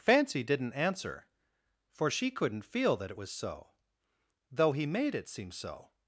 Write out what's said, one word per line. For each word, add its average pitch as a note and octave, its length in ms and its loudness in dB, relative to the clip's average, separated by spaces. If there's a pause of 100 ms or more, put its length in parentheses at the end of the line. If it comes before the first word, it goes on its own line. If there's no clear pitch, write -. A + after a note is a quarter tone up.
Fancy C4 400 4
didn't B2+ 320 0
answer; C#3+ 540 -2 (640)
for D3+ 180 0
she B3+ 220 0
couldn't G#2+ 320 -2
feel A#3 340 0
that F#2 140 -6
it F#2+ 80 -12
was G2 160 -10
so, D#2 380 -8 (800)
though D#3 220 4
he D3 160 -2
made A#3+ 260 -2
it B2 140 -6
seem F#2 240 -10
so. - 400 -12 (160)